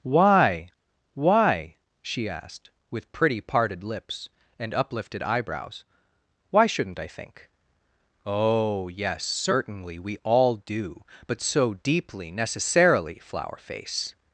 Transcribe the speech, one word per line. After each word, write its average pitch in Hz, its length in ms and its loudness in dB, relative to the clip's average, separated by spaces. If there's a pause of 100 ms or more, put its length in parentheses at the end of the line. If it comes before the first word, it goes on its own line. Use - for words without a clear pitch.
"Why, 135 640 4 (440)
why," 143 640 2 (260)
she - 260 -6
asked, - 440 -12 (180)
with 113 220 -10
pretty 135 280 0
parted 104 440 0
lips - 460 -10 (280)
and 113 160 -8
uplifted 113 480 -4
eyebrows, 90 640 -6 (680)
"why 214 160 6
shouldn't 95 340 -4
I 80 80 -6
think?" - 420 -16 (760)
"Oh, 107 600 0
yes, 92 360 -4
certainly, 95 760 -4
we 101 240 -6
all 123 320 4
do, 104 480 -6 (240)
but 120 140 -4
so 123 320 2
deeply, 98 580 -4
necessarily, 110 840 2
Flower - 440 -8
Face." - 540 -10 (200)